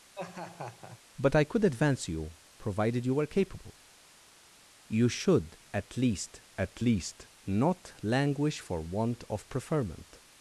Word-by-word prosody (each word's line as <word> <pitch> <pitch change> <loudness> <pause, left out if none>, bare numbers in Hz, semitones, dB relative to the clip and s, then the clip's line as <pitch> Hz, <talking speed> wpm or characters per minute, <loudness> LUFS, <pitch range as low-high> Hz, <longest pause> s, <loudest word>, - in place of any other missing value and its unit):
But 140 +1 +3
I 155 -1 +8
could 225 +9 0
advance 145 - +3
you, 80 -1 -6 0.2
provided 115 +4 -1
you 130 - +3
were 150 +1 +2
capable. 195 +3 -2 1.1
You 115 +2 +4
should, 80 -7 +2 0.2
at - - -5
least 120 -7 0
at - - -4
least, 115 -7 0 0.2
not 135 - +1
languish 145 +6 +2
for 90 -3 -5
want 110 +8 -2
of 105 - -6
preferment. 130 - -4
120 Hz, 120 wpm, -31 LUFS, 105-145 Hz, 1.1 s, I